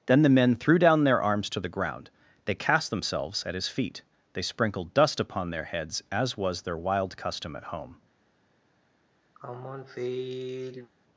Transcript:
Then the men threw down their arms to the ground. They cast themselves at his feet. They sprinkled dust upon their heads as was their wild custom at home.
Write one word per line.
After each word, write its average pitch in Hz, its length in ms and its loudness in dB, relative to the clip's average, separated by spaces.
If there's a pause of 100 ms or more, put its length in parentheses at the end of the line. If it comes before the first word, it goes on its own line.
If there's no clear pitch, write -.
Then 147 160 8
the 147 60 8
men 127 260 8
threw 156 240 2
down 160 240 6
their 131 180 4
arms 104 300 0
to - 80 -4
the 92 100 -6
ground. 78 400 -6 (360)
They 98 100 0
cast - 360 2
themselves 82 540 -4
at 87 100 -6
his 92 140 -6
feet. - 340 -6 (320)
They 95 80 -4
sprinkled 101 520 -4
dust 143 260 4
upon 92 300 -4
their 80 140 -6
heads 80 460 -8
as 120 280 -4
was 92 240 -2
their 85 160 -6
wild 95 400 -2
custom 85 380 -8
at - 80 -14
home. 65 360 -12 (3250)